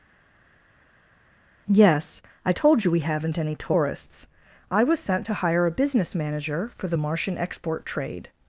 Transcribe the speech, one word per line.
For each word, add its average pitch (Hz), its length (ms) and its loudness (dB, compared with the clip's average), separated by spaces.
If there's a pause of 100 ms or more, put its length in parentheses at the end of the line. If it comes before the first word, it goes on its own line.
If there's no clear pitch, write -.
(1700)
"Yes. 190 540 4 (220)
I 185 80 0
told 262 340 4
you 185 60 2
we 165 100 2
haven't 156 380 -2
any 156 180 -2
tourists. - 680 -4 (440)
I 208 140 2
was 311 160 2
sent - 260 -2
to 220 80 -4
hire 175 320 2
a 170 40 2
business 254 440 0
manager 151 600 -4
for - 140 -8
the 165 80 0
Martian 156 420 -2
export - 480 -6
trade." 135 460 -8 (180)